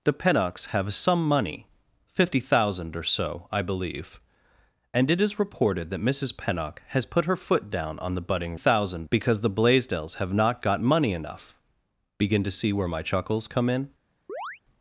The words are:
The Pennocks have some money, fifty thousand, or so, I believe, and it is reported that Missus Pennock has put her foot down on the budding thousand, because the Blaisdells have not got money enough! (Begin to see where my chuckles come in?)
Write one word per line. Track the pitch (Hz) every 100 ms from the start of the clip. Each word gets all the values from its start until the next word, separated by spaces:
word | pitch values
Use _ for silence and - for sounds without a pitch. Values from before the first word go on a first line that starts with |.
The | -
Pennocks | 143 185 139 90 - -
have | 107 98
some | 104 - 175 156
money, | 143 90 - - _ _ _ _
fifty | - 180 -
thousand, | - 127 104 90 82
or | 80
so, | - - 82 82 -
I | 104
believe, | 95 95 90 - - - _ _ _ _ _ _ _
and | 120 131
it | 175
is | 208 -
reported | 202 - 113 87 82
that | 87
Missus | 110 135 127
Pennock | - - 87 76 - -
has | 135
put | - 170
her | 165
foot | 185 - - 104
down | 95 78 78
on | 90
the | 90 87
budding | 90 85
thousand, | 85 139 113 101 87 82
because | 113 - 110
the | 110
Blaisdells | 101 113 131 120 85 76 -
have | 92
not | 101 110 123
got | 104 98
money | 117 160 131
enough! | 87 73 - - _ _ _ _ _ _ _
(Begin | 101 104
to | 101
see | - 110
where | 101 90
my | 80
chuckles | 80 95 - 110 -
come | 127 120
in?) | 127 139 _ _ _ - 523 - 1077 _ _